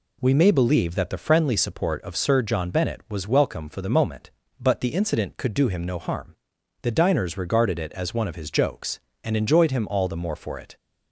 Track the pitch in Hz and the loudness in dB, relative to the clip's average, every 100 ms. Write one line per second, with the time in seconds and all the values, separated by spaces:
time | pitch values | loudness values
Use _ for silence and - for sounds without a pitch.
0 | _ _ 131 139 190 151 120 139 85 90 | _ _ 2 6 6 6 4 4 2 -2
1 | 87 92 - 160 151 107 - - 87 78 | -2 -4 2 2 4 0 -2 -2 -2 -2
2 | - - - 135 110 104 87 147 135 67 | -6 -4 2 2 2 -2 0 0 0 -4
3 | _ 104 92 135 139 87 78 - 95 143 | _ -6 0 2 2 -2 -8 -6 0 0
4 | 123 69 - _ _ _ 131 120 123 147 | 0 -4 -18 _ _ _ -2 0 -2 -2
5 | 214 120 95 - 123 104 131 90 87 87 | -2 -2 -2 -4 -4 0 0 0 -4 -6
6 | - 107 - _ _ _ _ _ 120 113 | -6 -6 -8 _ _ _ _ _ -2 2
7 | 180 156 90 98 90 113 113 82 78 92 | 2 2 0 -4 0 2 2 0 -6 -6
8 | 92 117 104 80 76 - 98 62 - - | -4 -2 -4 -6 -4 0 -2 -4 -12 -12
9 | _ _ 113 110 107 160 165 131 107 101 | _ _ -4 -2 2 4 4 0 -2 0
10 | 92 85 87 76 - 69 - - _ _ | 0 -2 -4 -6 -8 -10 -12 -20 _ _
11 | _ | _